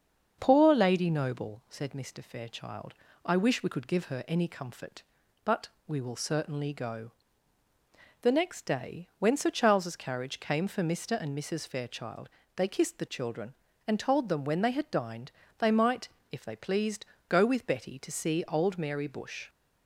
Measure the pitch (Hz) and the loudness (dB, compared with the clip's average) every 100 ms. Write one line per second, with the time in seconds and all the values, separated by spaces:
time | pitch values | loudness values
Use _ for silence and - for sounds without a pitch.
0 | _ _ _ _ - 277 311 277 190 185 | _ _ _ _ 6 8 8 8 6 4
1 | 175 156 131 120 110 107 _ - 139 139 | 2 2 0 -2 -8 -10 _ -8 -8 -8
2 | 127 - - 123 117 - 120 107 - - | -10 -14 -14 -12 -12 -12 -10 -12 -12 -18
3 | - _ - 180 226 240 180 151 - 180 | -20 _ 2 4 4 2 -2 -4 -2 -2
4 | - 127 - 170 170 - 127 - - - | -2 -8 -2 0 -2 -4 -12 -10 -14 -16
5 | _ _ _ _ - 117 - _ - 147 | _ _ _ _ -2 -2 -4 _ -6 -4
6 | 123 120 - 151 - 147 143 143 120 113 | -4 -8 -2 -2 -2 -4 -4 -4 -6 -6
7 | 117 _ _ _ _ _ _ _ _ _ | -12 _ _ _ _ _ _ _ _ _
8 | - _ 240 277 359 - - 135 123 151 | -20 _ 2 2 0 -6 -4 -4 -4 -12
9 | 175 _ 202 285 339 - 226 202 175 - | -14 _ 2 2 0 4 6 6 2 -8
10 | - 127 131 - - 151 185 - 165 175 | -6 -6 -6 -10 -2 -2 0 -2 0 -2
11 | - 226 151 143 - 160 - 131 123 - | -2 -4 -2 -6 -6 -8 -6 -8 -8 -10
12 | 117 98 127 _ _ - 196 - 330 - | -10 -10 -16 _ _ -4 -2 2 0 0
13 | 165 - 120 113 107 - _ _ - 214 | -8 -4 -4 -4 -10 -12 _ _ -2 -2
14 | - 277 233 156 139 160 233 262 - 160 | 2 2 2 -2 0 0 2 0 -2 -2
15 | 117 113 127 _ - _ 226 220 233 247 | -4 -10 -12 _ -20 _ 4 6 4 0
16 | - _ _ - - 110 - 196 214 208 | -8 _ _ -12 -10 -10 -2 0 0 -6
17 | - _ _ 175 226 262 - 127 - 131 | -14 _ _ 4 4 2 0 -4 -4 -14
18 | - - 170 160 - 156 185 180 147 147 | -10 -4 -2 -2 0 0 0 0 -4 -4
19 | 143 123 - - - _ _ _ | -6 -8 -10 -12 -14 _ _ _